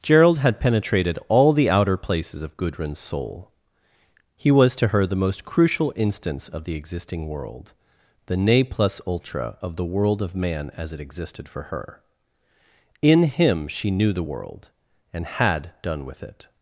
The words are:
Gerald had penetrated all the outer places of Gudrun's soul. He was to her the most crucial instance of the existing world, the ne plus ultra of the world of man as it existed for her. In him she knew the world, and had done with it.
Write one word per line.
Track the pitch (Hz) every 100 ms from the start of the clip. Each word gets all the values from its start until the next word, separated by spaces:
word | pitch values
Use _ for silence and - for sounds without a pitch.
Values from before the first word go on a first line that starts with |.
Gerald | - 156 170 165
had | 135 107
penetrated | 127 110 - 101 87 82 -
all | 117 147
the | 151 117
outer | 95 98
places | 92 - 87 80 -
of | 78 -
Gudrun's | 87 78 78 73
soul. | - 73 60 87 92 _ _ _ _ _ _ _ _
He | _ 147
was | 139 127 -
to | 110
her | 104 95
the | 95
most | 95 95
crucial | - - 170 - 151
instance | - 107 - - 67 -
of | 80
the | 78
existing | 78 73 87 - 85 78
world, | 73 58 64 - _ _ _ _ _ -
the | 92
ne | 101 123
plus | 127 - 101 - -
ultra | 87 - 73 57 -
of | 92 85
the |
world | 87 95 104 104
of | 95
man | 92 90 78 73 -
as | 80
it | 78
existed | 69 78 80 - 71
for | 69
her. | 69 65 - - _ _ _ _ _ _ _ _ _ _
In | 151 160
him | 165 143 160 85 76
she | - 104
knew | 95 107
the | 92
world, | 80 64 50 50 - _ _ _ _
and | 87 82
had | - 117 80 82 _
done | 90 76 67
with | 65
it. | 50 - - _